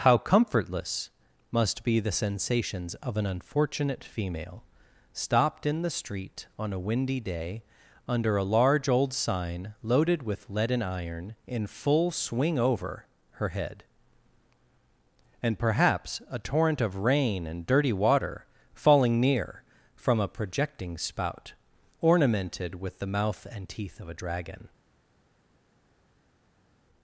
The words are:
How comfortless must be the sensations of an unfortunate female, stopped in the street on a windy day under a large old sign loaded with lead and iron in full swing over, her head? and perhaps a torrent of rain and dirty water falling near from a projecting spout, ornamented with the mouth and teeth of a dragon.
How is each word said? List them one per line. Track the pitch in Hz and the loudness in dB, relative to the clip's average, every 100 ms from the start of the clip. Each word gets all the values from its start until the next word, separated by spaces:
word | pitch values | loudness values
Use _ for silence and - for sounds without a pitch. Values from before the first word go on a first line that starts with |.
How | 131 120 | 6 4
comfortless | - 202 240 120 87 90 - - - _ _ _ _ | 6 4 4 0 0 -6 -6 -10 -10 _ _ _ _
must | 117 110 - | 0 0 0
be | - 113 | 0 0
the | 104 | 0
sensations | - 104 101 - 120 - 95 87 - | -2 -2 -4 -2 -2 -2 -6 -8 -8
of | 135 107 | -4 -2
an | 101 | -2
unfortunate | 92 - 147 151 - 143 - | -4 -4 -2 -2 -2 -4 -4
female, | - - 95 82 80 98 - _ _ _ _ | -8 -6 -4 -4 -8 -14 -20 _ _ _ _
stopped | - - 120 151 - 147 | -12 2 2 2 0 -4
in | 156 | -2
the | 170 | -4
street | - - 101 95 - - - | -6 -6 -8 -8 -14 -18 -8
on | 107 | -4
a | 95 | -4
windy | 92 117 131 131 | -2 -2 0 -4
day | 104 82 85 110 - _ - - - | -4 -4 -6 -8 -12 _ -20 -18 -4
under | 120 110 | 0 2
a | 101 95 | 2 4
large | 110 127 147 139 | 4 4 4 2
old | 123 139 | 2 2
sign | 127 - 92 87 87 98 - | -2 -2 -2 -2 -6 -8 -10
loaded | 110 127 160 170 | 2 2 4 0
with | 113 98 - | -2 -6 -4
lead | 101 117 | -2 0
and | 123 | 0
iron | 98 92 85 82 92 113 | -2 -4 -4 -6 -8 -14
in | - 120 104 | -6 -4 -4
full | - 143 151 175 | -4 0 2 2
swing | 160 - 117 156 147 | -2 -4 -2 0 2
over, | 123 104 90 82 _ _ _ | 2 0 -4 -10 _ _ _
her | - 101 | -6 -4
head? | 92 82 - _ _ _ _ _ _ _ _ _ _ _ _ _ _ _ _ | -2 -6 -8 _ _ _ _ _ _ _ _ _ _ _ _ _ _ _ _
and | 120 107 | -4 0
perhaps | 117 107 165 90 - - - | 0 4 2 2 -6 -12 -8
a | 135 | -10
torrent | - 147 160 151 | -2 2 2 2
of | 110 95 | -2 0
rain | 107 143 131 95 | 2 2 2 -2
and | 80 85 87 | -4 -6 2
dirty | 135 143 | 2 4
water | 98 107 139 - - - _ _ | 2 4 2 0 -8 -16 _ _
falling | - 151 143 123 117 | 2 6 8 6 4
near | 131 127 - - _ _ _ | 2 2 -2 -10 _ _ _
from | _ - 113 | _ 2 2
a | 98 | 2
projecting | - 101 113 151 - 90 85 | -2 -4 -2 -4 -4 -8 -6
spout, | - - 87 - - - _ _ _ _ | -8 -4 -4 -6 -16 -20 _ _ _ _
ornamented | 165 175 139 107 92 - 87 90 | 2 4 4 2 -2 -6 -8 -6
with | 92 - | -8 -6
the | 98 | -2
mouth | 101 107 101 - | 0 0 -2 -10
and | 107 95 | -12 -10
teeth | - 98 - | -8 -8 -10
of | 85 | -12
a | |
dragon. | 85 90 87 85 87 - _ _ _ _ _ _ _ _ _ _ _ _ _ _ _ _ _ _ _ _ _ _ _ | -8 -4 -4 -6 -14 -18 _ _ _ _ _ _ _ _ _ _ _ _ _ _ _ _ _ _ _ _ _ _ _